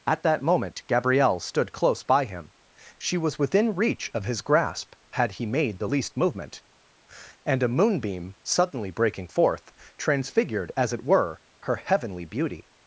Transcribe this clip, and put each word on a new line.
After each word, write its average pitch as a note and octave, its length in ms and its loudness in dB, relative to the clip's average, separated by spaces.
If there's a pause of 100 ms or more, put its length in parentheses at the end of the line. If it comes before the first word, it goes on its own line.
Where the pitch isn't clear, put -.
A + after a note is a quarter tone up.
At C#3+ 160 0
that D#3 180 2
moment C#3 460 0
Gabrielle A#2+ 520 4
stood - 340 -2
close C#3+ 280 0
by C3+ 240 2
him. F2+ 280 -12 (440)
She - 220 -2
was D#3 180 -2
within G3 380 2
reach F#3+ 400 -2
of G2+ 100 -2
his A2+ 160 -2
grasp, D3 540 0 (180)
had B2 200 0
he A#2+ 120 -6
made A2+ 320 0
the G2+ 100 -4
least C3 300 -2
movement; A#2+ 480 -4 (840)
and C3 180 0
a B2 40 2
moonbeam, A#2 760 0
suddenly A2+ 460 -2
breaking G2 360 0
forth, - 460 0 (220)
transfigured, C3+ 800 0
as A#2+ 180 0
it A2 100 -8
were, A#2+ 380 0 (220)
her B2+ 120 0
heavenly G#2 500 -2
beauty. F#2 440 -6 (180)